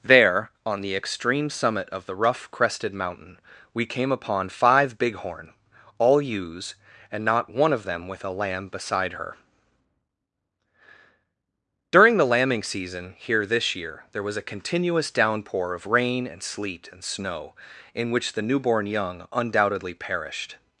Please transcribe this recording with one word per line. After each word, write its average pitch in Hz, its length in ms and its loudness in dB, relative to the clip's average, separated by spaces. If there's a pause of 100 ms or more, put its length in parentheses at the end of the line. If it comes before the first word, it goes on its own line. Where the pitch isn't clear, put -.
There, 110 460 6 (160)
on 101 160 -4
the 98 140 -4
extreme 131 560 -4
summit 110 380 -2
of 92 180 -10
the 92 80 -8
rough 113 340 0
crested 113 440 0
mountain, 90 440 -8 (340)
we 117 140 -2
came 127 260 -2
upon 98 380 -2
five 127 480 4
bighorn, 90 560 -6 (460)
all 131 200 6
ewes, 95 540 -6 (380)
and 107 120 -6
not 110 300 0
one 147 180 2
of 117 120 -2
them 87 240 -6
with 95 180 -10
a 95 60 -6
lamb 95 360 -4
beside 92 460 -4
her. 87 240 -10 (2500)
During 214 260 8
the 160 80 6
lambing 123 380 2
season 90 540 -8
here 110 280 0
this 113 300 0
year 80 360 -10
there 104 120 -6
was 104 140 -4
a 104 40 -4
continuous 170 680 -2
downpour 104 640 0
of 87 100 -12
rain 123 400 0
and 98 160 -12
sleet 98 500 -8
and 90 120 -20
snow, 87 500 -8 (400)
in 117 160 -4
which 117 240 -2
the 107 80 -4
newborn 117 460 0
young 92 440 -6
undoubtedly 101 640 0
perished. - 640 -8 (240)